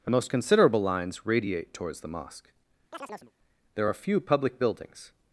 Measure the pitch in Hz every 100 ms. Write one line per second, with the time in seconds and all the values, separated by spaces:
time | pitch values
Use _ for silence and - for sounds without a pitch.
0 | - 123 - 127 - 214 165 107 98 92
1 | 90 90 107 117 101 87 - - 87 73
2 | 80 82 67 - _ _ _ _ _ 330
3 | 277 208 120 _ _ _ _ - 104 -
4 | - 202 - 143 131 - 123 90 - -
5 | - _ _